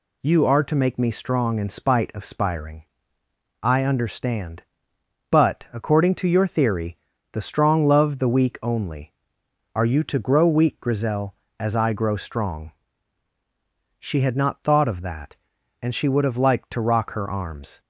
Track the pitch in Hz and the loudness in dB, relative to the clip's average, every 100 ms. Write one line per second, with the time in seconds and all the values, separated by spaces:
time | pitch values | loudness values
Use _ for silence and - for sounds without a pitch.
0 | _ _ 143 165 120 143 143 147 131 - | _ _ 0 2 4 2 2 0 0 0
1 | 120 - - 127 117 110 101 - - 123 | -2 -2 -2 -2 0 -2 -4 -2 0 0
2 | 107 101 - - 98 82 78 78 _ _ | 0 -8 -12 -4 -2 -2 -8 -14 _ _
3 | _ _ _ _ _ _ - 131 135 131 | _ _ _ _ _ _ 0 0 0 0
4 | 117 - 123 113 85 85 _ _ _ _ | -2 -4 -4 -4 -6 -12 _ _ _ _
5 | _ _ _ 160 113 - - 117 - 156 | _ _ _ 4 4 0 -12 -12 0 2
6 | 180 185 180 175 190 - 127 90 85 - | 2 0 2 2 2 2 0 0 -4 -10
7 | _ _ _ 110 - - 151 160 147 147 | _ _ _ -6 -4 2 2 4 4 4
8 | 151 135 127 131 131 - 120 117 95 78 | 2 0 0 2 0 -2 -4 -2 -4 -8
9 | 73 _ _ _ _ _ _ - 117 139 | -14 _ _ _ _ _ _ -2 0 0
10 | 156 135 117 143 170 156 160 _ 123 107 | 0 -2 2 4 4 4 2 _ -4 -2
11 | 110 104 101 _ _ _ 107 113 113 107 | -2 -2 -6 _ _ _ -2 0 0 0
12 | 110 104 - 117 101 78 78 _ _ _ | -2 -2 -4 -4 -4 -4 -10 _ _ _
13 | _ _ _ _ _ _ _ _ _ _ | _ _ _ _ _ _ _ _ _ _
14 | - 143 131 123 139 - - 147 143 90 | -4 -2 0 0 -2 -2 2 2 2 -2
15 | 90 80 73 - _ _ _ _ 120 - | -8 -10 -14 -20 _ _ _ _ -8 -2
16 | 143 135 139 120 131 123 _ 120 113 117 | 0 2 0 2 2 2 _ -4 0 0
17 | - 110 101 98 87 76 71 - | 0 -6 -4 -4 -6 -8 -14 -16